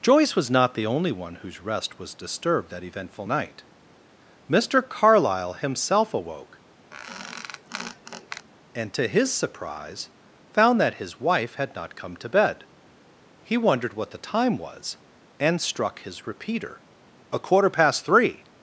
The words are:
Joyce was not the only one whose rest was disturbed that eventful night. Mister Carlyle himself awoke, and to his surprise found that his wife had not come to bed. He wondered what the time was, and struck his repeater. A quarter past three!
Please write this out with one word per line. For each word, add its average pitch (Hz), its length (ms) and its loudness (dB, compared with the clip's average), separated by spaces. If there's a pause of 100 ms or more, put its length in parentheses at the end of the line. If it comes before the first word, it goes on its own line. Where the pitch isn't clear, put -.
Joyce 285 340 6
was 139 140 0
not 127 240 4
the 110 120 -2
only 147 260 0
one 87 240 -8
whose 90 260 -14
rest 101 380 -6
was 90 160 -12
disturbed 117 560 -4
that 87 120 -10
eventful 95 440 -10
night. 113 400 -4 (840)
Mister 226 340 4
Carlyle 110 760 4
himself 190 580 0
awoke, 82 480 -8 (2000)
and 113 200 -6
to 123 160 0
his 254 240 2
surprise 78 760 -8 (440)
found 226 260 6
that 139 160 2
his 92 240 -10
wife 151 360 0
had 135 200 -6
not 85 220 -10
come 90 200 -12
to 117 120 -12
bed. 180 360 2 (760)
He - 160 -2
wondered 139 360 2
what 107 180 -6
the - 60 -16
time 226 400 0
was, 78 400 -10 (420)
and 165 220 2
struck - 400 -4
his - 260 -12
repeater. - 560 -8 (480)
A - 80 -2
quarter 190 300 4
past 151 360 2
three! 175 400 2 (180)